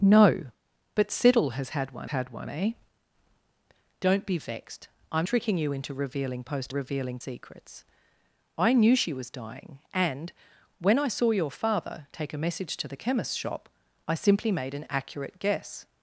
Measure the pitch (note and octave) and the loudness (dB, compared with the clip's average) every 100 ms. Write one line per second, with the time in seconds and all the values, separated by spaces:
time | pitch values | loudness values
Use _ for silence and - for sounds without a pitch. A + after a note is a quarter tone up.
0 | G3 G#3+ G3 - C3 _ _ _ _ - | 8 8 8 6 -8 _ _ _ _ -2
1 | G#3 - A#3+ B3 D3 B2 C3 D3+ C3 C3 | -2 6 6 6 0 -4 -6 -4 -6 -8
2 | - C3+ B2+ A#2+ B2 C#3+ G3+ A#3 _ _ | -4 -4 -4 -8 -8 -2 -2 -4 _ _
3 | _ _ _ _ _ _ _ _ _ _ | _ _ _ _ _ _ _ _ _ _
4 | F#3 G3 G3+ F3 - A2+ - - - _ | 2 2 0 -4 -4 -10 -12 -20 -20 _
5 | _ D#3 E3+ B3 - F3+ D3+ C#3 C3 C3+ | _ -2 0 0 0 0 0 -4 -6 -6
6 | C#3 C#3 C3+ B2+ B2 C#3+ - C#3 B2+ C#3 | -4 -2 -4 -6 -4 -6 -4 -6 -4 -4
7 | B2+ B2 - B2 - - - - _ _ | -4 -6 -10 -12 -14 -20 -20 -20 _ _
8 | _ _ _ _ _ - F#3+ B3+ A3 B3+ | _ _ _ _ _ 0 4 6 6 4
9 | - C3 A#2+ C3 A2 B2 - C3+ _ F#3 | 2 -6 -8 -10 -10 -12 -16 -20 _ -2
10 | F3 C3+ E3 _ _ _ _ _ F#3 B3+ | -2 -2 -10 _ _ _ _ _ 2 2
11 | C#4+ - A#3 G#3+ D3+ - A3 G3+ - - | 0 0 2 2 -2 -2 -2 -2 -4 -12
12 | C#3+ - D3+ D3 E3 - E3+ - C#3+ - | -14 -8 -6 -2 -4 -4 -8 -8 -8 -6
13 | A#3 C4 - - A2 - _ _ _ _ | -2 -2 -2 -4 -4 -6 _ _ _ _
14 | - E3 G#3 G3+ A3+ F3 C3 C#3+ D3+ C#3 | -6 2 4 4 2 -2 -4 -8 -4 -6
15 | - C#3+ C#3 - G3 F3 - - - _ | -4 -8 -8 -4 -2 -2 -6 -18 -20 _